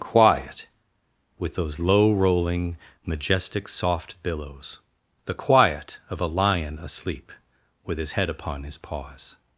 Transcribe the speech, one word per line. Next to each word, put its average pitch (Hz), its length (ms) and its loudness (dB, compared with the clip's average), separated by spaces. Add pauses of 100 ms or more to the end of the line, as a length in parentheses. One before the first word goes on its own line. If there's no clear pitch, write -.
Quiet! 98 640 4 (680)
with 87 160 -6
those 78 240 -4
low 98 340 6
rolling, 87 680 2 (280)
majestic 92 640 -2
soft - 560 -4
billows. 73 560 -8 (460)
The - 100 -4
quiet 101 640 2 (100)
of 87 100 -6
a 90 60 0
lion 82 540 0
asleep - 520 -10 (540)
with 82 140 -6
his 78 140 -6
head 95 180 -2
upon 76 340 -8
his 71 140 -10
paws. 69 580 -12 (240)